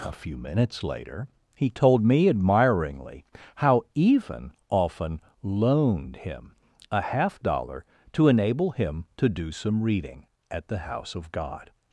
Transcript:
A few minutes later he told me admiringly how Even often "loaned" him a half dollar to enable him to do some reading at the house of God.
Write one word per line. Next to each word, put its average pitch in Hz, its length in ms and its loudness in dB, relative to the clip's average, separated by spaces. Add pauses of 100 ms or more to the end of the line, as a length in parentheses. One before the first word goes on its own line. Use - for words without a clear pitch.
A - 80 -8
few 78 280 -10
minutes 85 460 -2
later 67 440 -8 (260)
he 139 160 -2
told 127 360 6
me 151 240 6
admiringly 92 960 2 (300)
how 131 260 2 (140)
Even 175 580 0 (160)
often 82 500 -2 (240)
"loaned" 101 720 0
him 78 380 -12 (360)
a 101 100 0
half 147 400 -4
dollar 65 420 -4 (300)
to 156 160 4
enable 123 420 2
him 85 340 -4 (120)
to 135 100 2
do 85 240 -2
some 107 300 -2
reading 82 440 -4 (240)
at 85 200 -10
the 104 100 -6
house - 360 -10
of 82 160 -10
God. - 400 -8 (220)